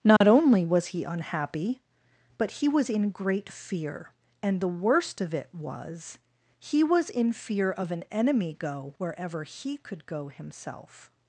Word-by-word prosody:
Not 215 -1 +9
only 240 - +8
was 175 +1 +2
he 180 -2 -4
unhappy, 170 - -4 0.6
but - - -1
he 290 - -1
was 290 -4 +3
in 210 -2 +1
great 195 +1 -2
fear, 165 -7 -8 0.3
and 195 -2 0
the 190 - 0
worst 210 - +1
of 180 -4 -3
it 160 -5 -5
was 165 0 -10 0.4
he 295 - +2
was 340 0 +3
in 235 -1 +1
fear 200 -4 -1
of 185 -2 -5
an 175 0 -5
enemy 220 - +1
go 140 -3 -7
wherever 175 -2 -6
he 275 - -8
could 200 - -13
go 145 -3 -8
himself. 75 - -14
190 Hz, 160 wpm, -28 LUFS, 165-225 Hz, 0.6 s, Not